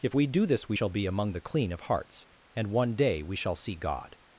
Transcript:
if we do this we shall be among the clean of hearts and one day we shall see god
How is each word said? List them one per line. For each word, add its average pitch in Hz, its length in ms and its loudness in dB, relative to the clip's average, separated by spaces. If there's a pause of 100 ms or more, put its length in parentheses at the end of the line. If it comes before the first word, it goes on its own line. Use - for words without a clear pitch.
if 127 140 -2
we 143 140 4
do 165 180 4
this 143 240 2
we 104 80 2
shall 104 160 2
be 98 180 0
among 98 260 0
the 85 80 -4
clean 123 300 -2
of 85 100 -6
hearts - 460 -4 (280)
and 107 140 -2
one 117 280 2
day 104 260 2
we 95 140 -6
shall 90 180 -2
see 92 220 -4
god 76 400 -6 (220)